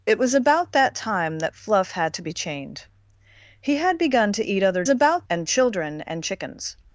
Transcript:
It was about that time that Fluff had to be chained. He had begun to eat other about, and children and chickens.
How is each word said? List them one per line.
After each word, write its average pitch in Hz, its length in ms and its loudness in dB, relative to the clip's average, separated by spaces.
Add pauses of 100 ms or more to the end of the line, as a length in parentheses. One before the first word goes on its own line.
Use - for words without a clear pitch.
It 214 120 4
was 254 160 0
about 294 380 2
that 269 240 2
time 165 440 -4
that 160 160 -4
Fluff 196 360 0
had 160 240 -2
to - 60 -12
be 160 120 -8
chained. 143 520 -10 (760)
He 285 140 0
had 339 220 0
begun 254 360 2
to 220 100 -4
eat 196 200 0
other 185 240 2
about, 294 400 4
and 170 180 -2
children 170 560 0
and 165 220 -8
chickens. - 520 -10 (180)